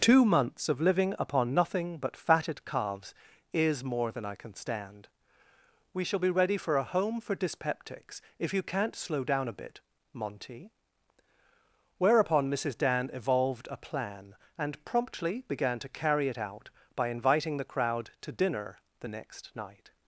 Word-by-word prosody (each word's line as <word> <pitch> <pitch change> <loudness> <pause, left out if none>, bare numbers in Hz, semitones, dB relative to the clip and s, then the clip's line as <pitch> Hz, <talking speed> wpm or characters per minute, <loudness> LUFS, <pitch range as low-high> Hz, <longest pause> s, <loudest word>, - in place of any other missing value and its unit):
Two 255 +2 +10
months 140 - +3
of 135 - 0
living 190 +2 +4
upon 130 -2 +1
nothing 175 0 +1
but - - -4
fatted 160 -2 +3
calves 100 -8 -3 0.4
is 155 -5 +2
more 120 -3 -1
than 115 -2 -7
I 100 - -5
can 100 0 -14
stand. 105 -3 -7 0.8
We 185 - -1
shall 195 - 0
be 185 0 +2
ready 185 +2 +4
for 160 -5 0
a 135 - +3
home 210 - -1
for 205 -3 -2
dyspeptics 185 -4 -5 0.2
if - - -2
you 190 -1 +1
can't 200 +5 -1
slow 150 -6 -2
down 135 -1 +1
a 115 - -4
bit, - - -13 0.3
Monty." 115 - -9 1.3
Whereupon 185 -9 +6
Missus 140 -1 -1
Dan 125 0 +1
evolved 130 -1 +1
a - - -7
plan, 100 -1 -7 0.2
and 150 -1 -4
promptly 240 -3 -1
began 125 -2 0
to 135 - -9
carry 150 -1 +1
it 125 - -6
out 105 +2 -7 0.2
by 125 -2 0
inviting 140 +6 +2
the 135 - -6
crowd 115 -1 -1
to - - -8
dinner 165 - -1 0.2
the - - -7
next - - -11
night. - - -12
140 Hz, 160 wpm, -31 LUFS, 120-180 Hz, 1.3 s, Two